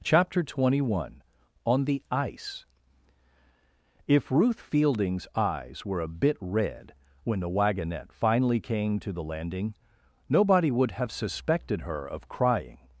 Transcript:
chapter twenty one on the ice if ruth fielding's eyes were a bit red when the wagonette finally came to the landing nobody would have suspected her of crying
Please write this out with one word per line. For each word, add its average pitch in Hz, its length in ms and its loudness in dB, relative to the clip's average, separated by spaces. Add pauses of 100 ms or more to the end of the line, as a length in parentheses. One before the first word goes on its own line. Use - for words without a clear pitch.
chapter 180 380 2
twenty 131 540 0
one 65 260 -4 (420)
on 131 220 2
the 139 240 -2
ice - 560 -6 (1400)
if 143 240 2
ruth 208 280 4
fielding's 107 760 0
eyes 78 500 -4
were 95 160 -2
a 82 60 -2
bit 87 340 -2
red 90 540 -4 (280)
when 107 160 0
the 87 100 -2
wagonette 92 600 0
finally 120 480 2
came 107 400 -2
to 101 140 -6
the 82 100 -4
landing 85 520 -4 (520)
nobody 180 440 4
would 123 220 0
have 120 180 -4
suspected - 720 -2
her 73 220 -4
of 78 240 -10
crying 98 520 0 (220)